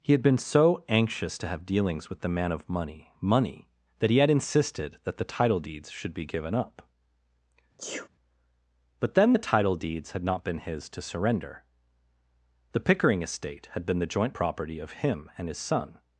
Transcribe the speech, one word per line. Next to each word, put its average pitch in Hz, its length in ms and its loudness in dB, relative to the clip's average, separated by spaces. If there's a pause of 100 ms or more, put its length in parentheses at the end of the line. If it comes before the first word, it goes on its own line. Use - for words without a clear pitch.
He 143 120 4
had 131 100 4
been 131 140 6
so 156 500 4
anxious 110 500 0
to 87 100 -6
have 82 180 -6
dealings 95 440 0
with 90 120 -10
the 90 80 -2
man 87 220 0
of 85 160 -6
money 80 540 -6
money 107 480 0 (300)
that 110 100 2
he 117 80 4
had 143 140 4
insisted 143 720 0
that - 140 -6
the 92 60 -4
title 113 360 2
deeds 76 320 -12
should - 220 -8
be 82 120 -6
given 80 300 -4
up. - 320 -6 (2250)
But - 140 -2
then 220 180 6
the 247 80 6
title 101 360 2
deeds 80 360 -6
had 90 120 -6
not 92 220 -2
been 82 140 -4
his 78 320 -10
to 87 100 -10
surrender. 87 640 -2 (1080)
The 113 80 0
Pickering 139 420 2
estate - 480 -10
had 85 140 -8
been 90 140 0
the 87 80 0
joint 110 280 -2
property 80 460 -4
of - 260 -8
him 78 320 -4
and 87 100 -6
his 78 120 -8
son. - 400 -4 (200)